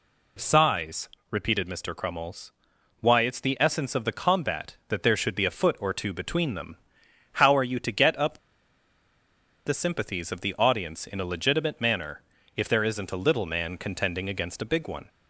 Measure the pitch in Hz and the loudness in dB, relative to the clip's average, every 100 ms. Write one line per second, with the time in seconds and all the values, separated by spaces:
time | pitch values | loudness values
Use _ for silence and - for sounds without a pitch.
0 | _ _ _ - - 156 156 95 80 - | _ _ _ -10 4 6 6 2 -4 -10
1 | - _ _ 104 - 101 87 87 - 85 | -14 _ _ -4 0 0 -2 -6 -6 -6
2 | 90 87 85 - - _ _ _ _ _ | -6 -6 -8 -10 -18 _ _ _ _ _
3 | 113 120 117 - 135 135 156 - 135 127 | 4 6 4 -2 -4 2 2 2 -2 -2
4 | 113 - - 185 120 78 - - _ 104 | -2 0 2 2 0 -4 -8 -18 _ 2
5 | 117 107 - 95 92 - 180 - 98 - | 4 4 0 0 0 4 2 2 -4 -2
6 | 107 90 87 175 160 90 80 - _ _ | -4 -6 -4 -2 -2 -4 -8 -14 _ _
7 | _ _ _ - 139 139 127 123 - 98 | _ _ _ 4 6 6 2 -2 -4 2
8 | 139 139 151 - _ _ _ _ _ _ | 2 4 -4 -4 _ _ _ _ _ _
9 | _ _ _ _ _ _ - 139 175 170 | _ _ _ _ _ _ -4 -2 -2 -2
10 | - 90 85 90 101 - 120 117 82 80 | -4 -6 -6 -4 -4 2 2 2 -4 -10
11 | - 98 90 87 131 151 151 - 117 101 | -8 -6 -4 0 0 0 -2 -2 0 0
12 | 76 73 _ _ _ - 104 113 107 104 | -4 -12 _ _ _ -6 0 2 2 -2
13 | 95 92 110 143 85 82 82 87 - 92 | -4 0 2 2 0 -2 -4 -6 -6 -2
14 | 95 90 95 92 85 - 113 165 156 76 | -2 -2 -6 -4 -6 -6 -2 -2 -2 -10
15 | - _ | -12 _